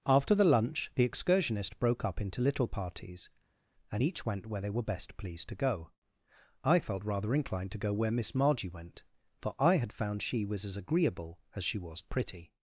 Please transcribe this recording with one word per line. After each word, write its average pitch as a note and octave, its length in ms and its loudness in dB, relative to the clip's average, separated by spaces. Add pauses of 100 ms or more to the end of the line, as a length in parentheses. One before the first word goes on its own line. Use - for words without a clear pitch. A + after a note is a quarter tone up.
After C#3 280 4
the G3+ 120 6
lunch C3+ 500 4
the B2 80 4
excursionists B2 720 0
broke A#2+ 280 0
up G2 160 -2
into G2+ 220 -2
little C3+ 260 2
parties, F#2 640 -6 (600)
and G#2+ 140 2
each D#3+ 240 2
went G2+ 220 -2
where G#2+ 140 -4
they G2+ 80 -2
were A2 140 -2
best - 320 -4
pleased F2+ 340 -6
to F#2+ 60 -6
go. G2 360 -2 (720)
I D#3+ 160 4
felt G2+ 260 -4
rather G#2 300 0
inclined F#2+ 380 -2
to G2+ 100 -6
go G#2 100 0
where A2 180 2
Miss A#2 220 0
Margie C3 400 2
went, E2+ 300 -14 (380)
for - 180 -4
I D#3+ 160 6
had A#2+ 180 -2
found G#2 300 -2
she A2+ 200 -2
was G2+ 220 -2
as G2 100 -4
agreeable F#2+ 640 -2 (140)
as G2 100 -4
she - 140 -2
was E2 240 -6
pretty. - 520 -6 (140)